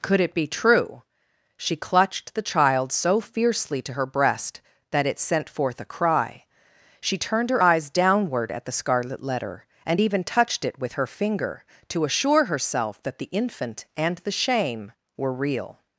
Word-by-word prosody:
Could 195 0 +3
it 175 -3 +1
be 160 -3 0
true? 230 +10 +3 0.5
She - - -1
clutched 190 0 +1
the 220 - -2
child 135 -9 +3
so 185 +9 +3
fiercely 225 - -1
to 130 - -8
her 135 0 -2
breast 140 +1 0 0.3
that 145 -1 +1
it 140 - -2
sent 160 -3 0
forth 135 -5 -3
a - - -10
cry; 165 -2 0 0.6
she 195 - 0
turned 225 +5 -1
her 255 -6 +3
eyes 165 -5 +5
downward 180 - +2
at 120 - -8
the 125 - -8
scarlet 125 +2 -1
letter, 130 -2 -6 0.2
and 165 +5 +1
even 205 -3 +2
touched 235 +5 +1
it - - -4
with - - -5
her - - -1
finger, 205 0 -4 0.2
to 165 -3 0
assure 290 - +4
herself 120 - -2
that 135 - -6
the - - -9
infant 195 - -4
and 165 +3 -1
the 205 - -5
shame 145 - 0 0.2
were 135 -1 -3
real. 135 0 -4
165 Hz, 175 wpm, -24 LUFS, 135-205 Hz, 0.6 s, eyes